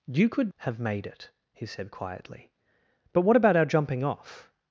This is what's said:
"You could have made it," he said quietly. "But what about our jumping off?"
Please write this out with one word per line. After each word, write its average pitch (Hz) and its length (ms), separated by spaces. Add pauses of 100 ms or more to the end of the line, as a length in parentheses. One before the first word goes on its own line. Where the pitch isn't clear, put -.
"You 165 220
could 226 300
have 117 220
made 104 280
it," - 240 (220)
he - 120
said 98 260
quietly. - 600 (640)
"But 175 80
what 214 160
about 214 200
our 160 80
jumping 143 380
off?" - 480 (200)